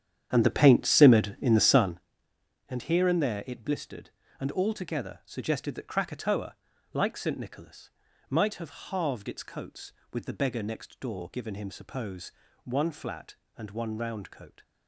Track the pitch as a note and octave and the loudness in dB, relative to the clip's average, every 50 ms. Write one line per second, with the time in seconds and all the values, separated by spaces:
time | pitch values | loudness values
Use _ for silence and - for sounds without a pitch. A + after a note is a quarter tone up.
0 | _ _ _ _ _ _ - A#2+ G#2+ A2 - - - C#3 B2 - - - - - | _ _ _ _ _ _ 2 4 4 4 4 8 8 8 8 8 4 0 6 10
1 | D3+ C3 A#2+ G#2+ G2+ G#2 - - - B2+ A2+ G#2 - - - B2+ G#2 F#2 F2 - | 10 10 10 8 6 0 -6 -4 2 4 4 4 6 6 4 4 4 2 -4 -10
2 | _ _ _ _ _ _ _ _ _ _ _ _ _ _ C3 B2 - - E3 F3 | _ _ _ _ _ _ _ _ _ _ _ _ _ _ -10 -10 -4 -2 0 0
3 | F#3 F3+ F3+ F3 D3+ B2 G#2+ G2+ - - B2 B2+ G#2+ C#3+ D3 C#3+ - _ G2 F2+ | 2 2 2 2 0 0 -2 -4 -6 -8 -12 -8 -4 -4 -4 -4 -6 _ -14 -16
4 | F2+ - _ _ _ _ _ _ C3+ C#3 - F#3+ F#3+ G#3+ G#3+ - F3+ - E3 C#3 | -16 -18 _ _ _ _ _ _ -6 -4 -2 -2 -2 -2 -4 -6 -8 -6 -6 -6
5 | G#2 F#2+ - - _ - - C3 A2+ - D3+ - - D3 A#2 - - - - G3 | -6 -8 -12 -16 _ -12 -12 -8 -2 -2 -4 -2 -4 -8 -8 -8 -12 -4 -4 -4
6 | F#3 - - - - G#3 G#3 D#3 F2+ - - _ _ _ _ _ _ _ - C3+ | -4 -4 -10 -6 -2 -2 -2 -2 -2 -8 -14 _ _ _ _ _ _ _ -2 -2
7 | F3 A3+ - - - E3 C#3 C3+ A#2+ - - - E2 E2 - - - - _ _ | -2 -2 -4 -4 -4 -4 -4 -4 -8 -10 -12 -18 -18 -18 -20 -20 -20 -20 _ _
8 | _ _ _ _ _ _ C3+ D#3 G3 A3 - - F3 - - - - - G3 F#3 | _ _ _ _ _ _ 0 0 0 0 -2 -8 -12 -14 -12 -18 -12 -6 -4 -2
9 | E3+ D3 B2+ A2 G2+ B2 - - - - - D3 G2+ - _ - - - _ _ | -2 -2 -2 -4 -6 -10 -10 -10 -14 -12 -10 -10 -12 -12 _ -16 -18 -18 _ _
10 | _ _ - A#2+ - - G#2+ - C#3 C3 A#2+ A#2+ G2+ G#2 A2 - - _ - _ | _ _ -8 -6 -6 -6 -4 -2 -4 -2 -2 -4 -4 -4 -6 -8 -10 _ -14 _
11 | - B2 G#2 F#2 F2+ - - B2+ G#2 A2 G2 G2 G#2 G2 - - - - - C3+ | -8 -6 -6 -6 -8 -6 -8 -8 -6 -6 -6 -6 -8 -8 -10 -12 -16 -10 -8 -6
12 | A#2 G2+ F#2 F#2 - - _ _ _ _ _ _ _ - A#2 C#3 D3+ E3+ - - | -6 -6 -8 -10 -12 -16 _ _ _ _ _ _ _ -4 -2 0 0 -2 -4 -6
13 | - A#2 E2+ D#2 - - - _ _ _ _ - A2+ G2 G2 A2+ A#2 A2 A2 G#2+ | -10 -10 -10 -10 -14 -20 -20 _ _ _ _ -12 -12 -8 -6 -6 -6 -4 -4 -4
14 | A#2 A#2 A2+ G#2+ F#2 - - - F2 D2+ _ - _ _ _ _ _ | -4 -6 -6 -8 -10 -12 -16 -18 -20 -20 _ -20 _ _ _ _ _